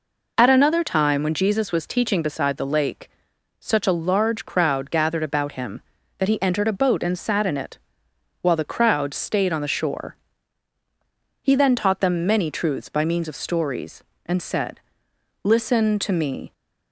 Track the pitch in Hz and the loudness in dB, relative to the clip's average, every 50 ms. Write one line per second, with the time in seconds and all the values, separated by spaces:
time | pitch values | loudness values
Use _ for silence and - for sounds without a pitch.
0 | _ _ _ _ _ _ _ - 240 254 269 254 277 302 320 339 330 - - 160 | _ _ _ _ _ _ _ 4 6 6 6 6 6 4 2 0 -2 0 0 2
1 | 151 147 143 143 151 151 160 - 185 202 208 220 214 - - 165 - _ - 247 | 2 4 2 2 0 0 0 0 0 0 0 0 -2 -2 -2 -4 -4 _ -2 -2
2 | 247 - 208 170 147 151 - - 147 143 139 - 139 139 143 151 147 131 - _ | 0 0 0 0 0 -2 -2 0 -2 -2 0 -2 -2 0 0 0 0 0 -4 _
3 | - _ _ _ _ _ _ _ _ _ _ _ - - - 214 - 202 175 170 | -18 _ _ _ _ _ _ _ _ _ _ _ -4 -2 -2 0 2 0 0 0
4 | 160 175 185 202 220 226 233 - - - - 185 170 156 139 135 135 - - 160 | 0 0 2 2 2 0 -2 -4 -8 -2 0 2 2 2 2 -2 -2 -2 -2 0
5 | 156 160 165 160 156 147 - 147 147 147 - 131 127 104 98 - _ _ _ _ | 0 0 0 -2 -4 -2 -2 -2 -2 -4 -6 -6 -6 -6 -8 -12 _ _ _ _
6 | _ _ _ _ 190 190 220 - - 185 175 202 208 220 202 - 269 269 220 - | _ _ _ _ 0 0 0 0 0 -2 0 0 -2 -2 0 0 0 0 2 0
7 | - 175 180 - - - 202 208 214 185 147 143 - - - _ _ _ _ _ | 0 -4 -4 -4 -4 -2 -2 0 0 0 -2 -4 -6 -8 -14 _ _ _ _ _
8 | _ _ _ _ _ _ _ _ - 180 170 156 151 - - - 233 226 151 147 | _ _ _ _ _ _ _ _ 0 0 2 2 0 -6 0 2 2 2 2 2
9 | 143 143 - - - - - 202 196 180 160 151 147 143 - - 160 143 - - | -2 -4 -6 -8 -6 -2 -2 0 0 0 -2 -2 -4 -4 -4 -4 -2 -4 -4 -6
10 | - - - _ _ _ _ _ _ _ _ _ _ _ _ _ _ _ _ _ | -8 -12 -14 _ _ _ _ _ _ _ _ _ _ _ _ _ _ _ _ _
11 | _ _ _ _ _ _ _ _ _ - 269 247 285 269 247 - - 196 190 _ | _ _ _ _ _ _ _ _ _ 2 4 4 4 4 2 2 2 0 2 _
12 | 196 180 180 170 170 190 220 220 175 156 - - - 160 139 127 - - - 151 | 2 0 2 0 0 0 2 2 0 -2 -2 -2 -2 -2 -2 -2 -6 -4 -2 0
13 | 156 165 170 170 165 156 147 - - - 175 165 160 143 131 92 76 - - - | 0 0 0 -2 -2 -4 -8 -10 -6 -4 -2 -2 -2 -2 -4 -6 -8 -10 -14 -20
14 | _ _ _ _ _ - 175 180 - - - 151 123 - - _ _ _ _ _ | _ _ _ _ _ -4 -4 -4 -2 -2 -2 -2 -2 -4 -8 _ _ _ _ _
15 | _ _ _ _ _ _ _ _ _ 202 220 233 - - 247 226 220 214 214 202 | _ _ _ _ _ _ _ _ _ 2 2 2 4 2 2 2 2 2 0 0
16 | - - 185 165 156 139 131 78 - - _ _ _ _ _ _ _ _ | 0 0 0 0 0 -2 -4 -6 -10 -14 _ _ _ _ _ _ _ _